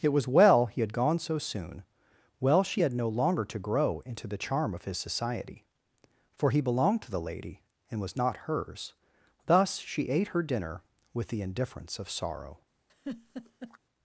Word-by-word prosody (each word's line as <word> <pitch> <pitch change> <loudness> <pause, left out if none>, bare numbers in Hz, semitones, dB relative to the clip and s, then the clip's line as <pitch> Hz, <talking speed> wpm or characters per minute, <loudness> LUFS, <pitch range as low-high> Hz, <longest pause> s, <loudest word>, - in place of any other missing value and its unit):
It 150 - +4
was 145 -3 +2
well 150 -2 +9
he 115 +1 -5
had 110 -2 -1
gone 150 +8 +2
so 160 -1 -3
soon, 100 - -7 0.6
well 150 +9 +5
she 195 0 0
had 160 -7 +3
no 120 -1 -1
longer 140 +11 +1
to 110 - -7
grow 105 +10 0
into 120 -2 -10
the 100 -1 -6
charm 135 - -1
of 85 - -11
his 95 -2 -5
society; 120 0 -4 0.7
for - - +2
he 150 - +3
belonged 140 - +2
to - - -15
the 95 -3 -3
lady, 85 - -9 0.3
and 110 - -5
was 95 -3 -6
not 125 -1 -1
hers. - - -5 0.5
Thus 185 +3 +5
she 145 -4 -4
ate 175 +10 +1
her 175 - 0
dinner 105 - -4 0.3
with 120 -1 -4
the 115 - -4
indifference 100 +7 -6
of - - -9
sorrow. - - -6
125 Hz, 175 wpm, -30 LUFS, 110-155 Hz, 0.7 s, well